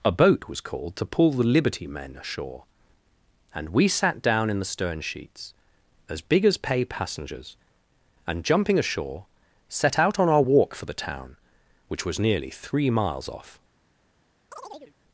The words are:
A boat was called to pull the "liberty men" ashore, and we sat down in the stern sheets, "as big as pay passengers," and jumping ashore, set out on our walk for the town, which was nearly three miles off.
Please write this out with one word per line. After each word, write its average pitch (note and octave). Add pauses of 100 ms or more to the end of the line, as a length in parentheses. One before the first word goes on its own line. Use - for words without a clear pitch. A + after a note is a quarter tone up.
A G#2+
boat E3
was C#2+
called C#2
to -
pull E3
the B2+
"liberty A#2+
men" C#2+
ashore, C2 (880)
and D2+
we B2+
sat -
down A2
in G#2
the G2
stern E2+
sheets, - (560)
"as D#2
big F#3
as G#3+
pay B2+
passengers," D2 (720)
and E2
jumping F#3+
ashore, D2 (420)
set -
out F#3
on F#3
our D3+
walk C3+
for -
the -
town, C2 (520)
which -
was E2+
nearly F2+
three C#3
miles F#2
off. - (1600)